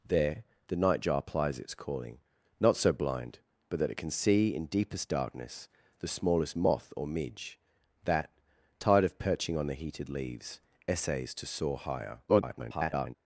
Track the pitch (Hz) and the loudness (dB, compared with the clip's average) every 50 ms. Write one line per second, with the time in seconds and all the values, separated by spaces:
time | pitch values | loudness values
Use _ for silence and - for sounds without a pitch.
0 | _ - 92 82 73 73 76 110 - _ _ _ _ - 90 87 92 95 82 60 | _ 2 2 2 2 2 0 -6 -12 _ _ _ _ -6 0 2 4 4 4 2
1 | - 87 71 71 - - - 82 73 73 67 60 - - - - - - 69 64 | 2 0 0 0 -2 -2 -2 0 0 0 -2 -4 -10 -12 -12 -12 -8 -6 -6 -6
2 | 62 58 57 - _ _ _ _ _ _ _ _ 101 113 98 - - 95 73 - | -6 -10 -12 -16 _ _ _ _ _ _ _ _ 4 4 6 6 4 4 4 4
3 | 76 69 65 64 60 60 - - _ _ _ _ _ _ 87 78 76 67 55 - | 0 -2 0 -4 -6 -10 -14 -18 _ _ _ _ _ _ -2 0 0 -2 -2 -4
4 | - 78 - - - 107 101 104 107 107 73 78 80 73 - 101 104 _ - - | -6 -6 -6 0 4 4 6 6 4 2 0 -4 -4 -2 0 0 0 _ -4 -8
5 | - _ 78 71 65 58 - 64 60 60 - - - _ _ _ _ _ _ _ | -4 _ -2 -2 -2 -2 -6 -10 -12 -12 -14 -16 -18 _ _ _ _ _ _ _
6 | - 90 - - 92 90 87 82 80 - - 85 87 95 78 69 - - - - | -8 -8 -6 -2 2 2 4 4 2 0 -2 2 2 2 2 2 -2 -10 -8 -6
7 | 73 73 78 82 73 62 - - - - - _ _ _ _ _ _ _ _ _ | -6 -4 -4 -4 -4 -6 -8 -12 -14 -14 -16 _ _ _ _ _ _ _ _ _
8 | - 82 82 78 76 - _ _ _ _ _ _ _ _ _ _ - 110 101 101 | 0 0 0 0 0 -4 _ _ _ _ _ _ _ _ _ _ 4 6 8 8
9 | 95 87 - _ - 101 85 - - - 82 78 76 71 69 69 80 76 - - | 6 4 -2 _ -2 -2 0 0 -2 -4 -2 -2 -2 -4 -4 -6 -8 -10 -8 -8
10 | 71 67 69 69 65 62 60 55 - - - - _ _ _ _ _ - 92 - | -8 -6 -6 -6 -6 -6 -8 -10 -12 -16 -16 -18 _ _ _ _ _ -4 -4 -2
11 | - - 76 65 64 - - - - - - - 85 71 69 65 - - 67 62 | -2 -2 -2 -2 -4 -8 -10 -12 -10 -10 -6 -4 -2 -2 -2 -4 -4 -6 -6 -6
12 | 53 52 57 60 _ - 104 104 - 64 - - 62 57 - 80 78 80 - 71 | -6 -10 -12 -14 _ 4 4 4 4 2 -8 -10 -12 -8 -4 -2 -2 0 0 -2
13 | 65 64 62 _ _ | -4 -4 -10 _ _